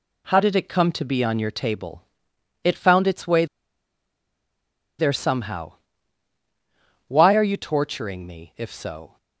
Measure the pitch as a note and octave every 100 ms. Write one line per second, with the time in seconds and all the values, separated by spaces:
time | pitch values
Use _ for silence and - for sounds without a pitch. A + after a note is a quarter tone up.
0 | _ _ - F#3+ G#3 F#3+ - F3+ F3 -
1 | C3 C3 A#2 A2+ G#2+ - B2 G#2 F2+ D#2+
2 | _ _ _ _ _ _ F3 - F#3 F3+
3 | F#3+ F#3 - E3+ E3 _ _ _ _ _
4 | _ _ _ _ _ _ _ _ _ -
5 | D3 C3+ D#3 C3 A2 F2+ D#2+ _ _ _
6 | _ _ _ _ _ _ _ _ _ _
7 | _ C3+ F3+ G#3+ G#3+ G3 - D3+ D3 -
8 | G#2+ F#2 F2 E2 E2 - A#2 - G2 D#2+
9 | D#2 _ _ _